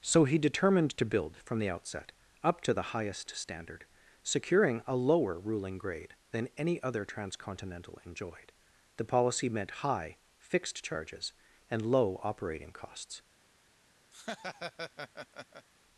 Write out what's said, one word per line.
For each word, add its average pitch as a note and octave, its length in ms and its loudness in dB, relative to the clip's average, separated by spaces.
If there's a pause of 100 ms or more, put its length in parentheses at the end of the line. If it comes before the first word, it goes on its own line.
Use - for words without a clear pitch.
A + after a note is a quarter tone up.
So - 220 6
he C#3+ 160 4
determined E3 580 4
to B2+ 80 2
build G2+ 320 0
from - 220 -4
the G#2 100 0
outset E2+ 420 -8 (320)
up E3+ 180 2
to - 120 2
the F#2+ 160 0
highest G#2+ 460 -6
standard, - 500 -12 (380)
securing D#3+ 640 2
a C3 80 0
lower B2+ 440 2
ruling F#2+ 380 -4
grade F2 380 -8 (160)
than A#2 260 -2
any E3+ 240 -2
other A2+ 240 -2
transcontinental F#2 960 -10
enjoyed. F2 480 -12 (460)
The - 80 -2
policy B2 420 6
meant A2 380 -2
high F#2 320 0 (200)
fixed - 460 -2
charges - 500 -8 (380)
and A2 160 0
low A#2 380 2
operating D#2+ 480 -6
costs. - 500 -16 (2750)